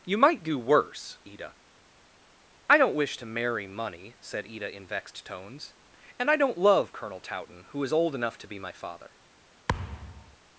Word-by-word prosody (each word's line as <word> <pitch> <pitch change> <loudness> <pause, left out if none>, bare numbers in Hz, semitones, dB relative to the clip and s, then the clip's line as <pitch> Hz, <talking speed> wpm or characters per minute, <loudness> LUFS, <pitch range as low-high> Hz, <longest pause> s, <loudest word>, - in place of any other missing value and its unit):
You 195 +3 -1
might 285 +5 +6
do 160 -2 -2
worse, 150 - +1
Ida." - - -14 1.1
"I 290 - +11
don't 270 -5 +4
wish 145 -2 -1
to 120 - -12
marry 115 -2 -3
money," 100 +1 -9
said 105 - -8
Ida 110 -2 -8
in 100 -1 -14
vexed 90 - -8
tones; 100 +11 -13 0.4
"and 250 - +1
I 305 - +7
don't 275 - +1
love 200 +2 +5
Colonel 95 -3 -11
Towton, 90 +1 -10
who 145 - -6
is 135 +2 -2
old 165 -1 +2
enough 120 -3 -3
to - - -15
be 100 -2 -11
my 90 -1 -10
father." - - -13
120 Hz, 170 wpm, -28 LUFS, -, 1.1 s, I